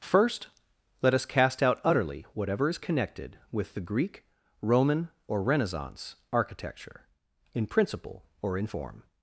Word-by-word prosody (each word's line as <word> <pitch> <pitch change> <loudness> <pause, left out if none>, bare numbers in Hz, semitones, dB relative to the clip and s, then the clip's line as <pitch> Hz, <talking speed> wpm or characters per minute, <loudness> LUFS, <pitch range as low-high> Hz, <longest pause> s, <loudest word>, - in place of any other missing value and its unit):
First, 215 +6 +3 0.5
let 130 0 +6
us 130 - +3
cast 130 0 +4
out 125 -2 +5
utterly - - +2
whatever 105 +6 0
is 170 +2 -1
connected 135 - -3
with - - -4
the - - -4
Greek, - - -3 0.4
Roman, 140 +9 +3 0.2
or 105 -2 -1
Renaissance 95 - -1 0.2
architecture, - - -4 0.5
in 115 - -1
principle 215 - -1 0.2
or 95 -3 -2
in 105 +3 -2
form. 110 -1 -8
130 Hz, 135 wpm, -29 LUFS, 105-150 Hz, 0.5 s, let